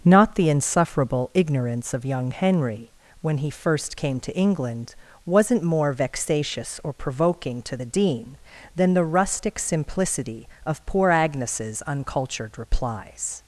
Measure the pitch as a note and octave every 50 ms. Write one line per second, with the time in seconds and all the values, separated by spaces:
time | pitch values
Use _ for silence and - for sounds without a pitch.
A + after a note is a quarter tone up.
0 | - E3+ F#3 G3 G#3+ - - - F3 D#3 D3 C#3+ - - - F3+ E3+ - - D#3
1 | C3+ A#2+ C#3 B2+ B2+ - _ F#3 F3+ D3+ C#3+ C3 B2 A#2+ A#2 A#2+ A#2+ - - B2+
2 | A#2+ C3+ C3+ B2+ B2+ B2+ B2+ - F#3+ F#3+ F#3 E3+ C#3 A#2+ G#2+ G#2 A#2 - - _
3 | _ - - - - D#3+ D#3 C3+ D3 D3 - - - F3 D#3 D3 - - - -
4 | - C#3+ C3 B2 - - - F3 F#3+ G3+ G3 D#3 C3 A#2+ A#2 A#2 A#2 - - -
5 | - - - - _ E3+ F3 G#3 G#3+ - B3 G#3 E3 E3+ D#3+ D#3 D3+ C#3+ C3+ B2
6 | C3+ B2 - - - - D#3+ D3 C#3+ - - A#2+ A#2 - - - - D#3 C3+ -
7 | - D3 B2+ C3 E3 F3 E3+ - - C#3+ A#2+ B2 - - C#3 B2 B2+ A#2 - F#3+
8 | G3+ F#3 C3+ A2+ A#2 - C#3 - - - - - - - - E3+ F#3 F3+ F#3 F3+
9 | E3+ D#3+ D#3+ F3+ G3 G3 - - - G#3+ - - - - F3 D#3 C#3+ - - F#3
10 | F#3+ - - - C3 A#2+ A2+ A2 A2+ - - - - - D3+ - - - - G3
11 | F#3+ F#3 E3+ D#3+ D#3+ D#3+ D3 C3+ B2 A2 - - A2 A2 G#2+ - - D#3+ C#3+ C#3
12 | C3+ - - C#3+ C3 - - - A#2 A2 - - A2 _ - - C3+ A#2+ A2+ G2
13 | F2+ - - - - - - - _